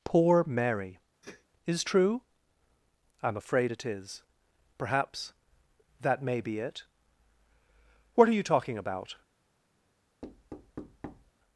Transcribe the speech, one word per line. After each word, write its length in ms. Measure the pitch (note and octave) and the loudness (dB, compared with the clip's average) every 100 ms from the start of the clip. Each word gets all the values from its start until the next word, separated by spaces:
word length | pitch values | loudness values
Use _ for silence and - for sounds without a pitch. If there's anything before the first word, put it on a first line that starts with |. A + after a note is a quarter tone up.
"Poor 400 | - E3+ E3+ E3+ | 2 4 6 4
Mary! 540 | D#3+ A#2+ A#2+ G#2+ F#2+ F2+ _ _ - - _ _ - | 2 0 0 0 -6 -14 _ _ -20 -20 _ _ -6
Is 160 | E3+ | -4
true?" 400 | - G3 F#3+ A#3+ _ _ _ _ _ _ _ _ _ _ | 2 4 4 2 _ _ _ _ _ _ _ _ _ _
"I'm 140 | B2 G#2 | -4 -4
afraid 360 | - C3 B2 | 0 0 0
it 160 | A#2 B2 | -4 -8
is... 360 | G2+ G2 - _ _ _ _ _ - | -8 -12 -18 _ _ _ _ _ -10
perhaps... 540 | C3 C3+ - - - _ _ _ _ _ _ _ | -2 -2 -2 -8 -14 _ _ _ _ _ _ _
that 220 | C#3+ B2+ | 0 0
may 180 | C3 B2 | 0 -2
be 180 | A2+ G#2+ | -4 -6
it...." 260 | B2 - - _ _ _ _ _ _ _ _ _ _ _ _ | -6 -10 -20 _ _ _ _ _ _ _ _ _ _ _ _
"What 140 | - A3+ | 6 6
are 40 | |
you 100 | G#3+ | 6
talking 360 | F#3 D3 - A2 | 2 0 0 -6
about?" 380 | G2 F#2+ G2 - _ _ _ _ _ _ _ _ _ _ - - _ - _ - - _ - - _ _ _ | -6 -6 -8 -16 _ _ _ _ _ _ _ _ _ _ -18 -18 _ -20 _ -16 -16 _ -18 -18 _ _ _